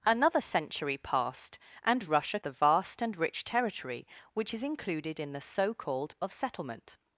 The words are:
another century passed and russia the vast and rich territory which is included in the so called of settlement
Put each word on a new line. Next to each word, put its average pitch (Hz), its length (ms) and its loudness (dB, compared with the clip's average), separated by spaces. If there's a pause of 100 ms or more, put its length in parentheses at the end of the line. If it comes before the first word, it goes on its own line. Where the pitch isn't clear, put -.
another 247 360 6
century 147 560 -2
passed - 600 -2 (260)
and 233 240 2
russia 156 340 2
the 143 100 -6
vast 151 500 4
and 226 140 -2
rich - 300 -2
territory 196 600 -2 (280)
which 220 200 -2
is 226 100 -4
included 165 560 -4
in 147 120 -6
the 139 100 -6
so 202 320 0
called 143 480 -4
of 196 120 -4
settlement - 680 -8 (180)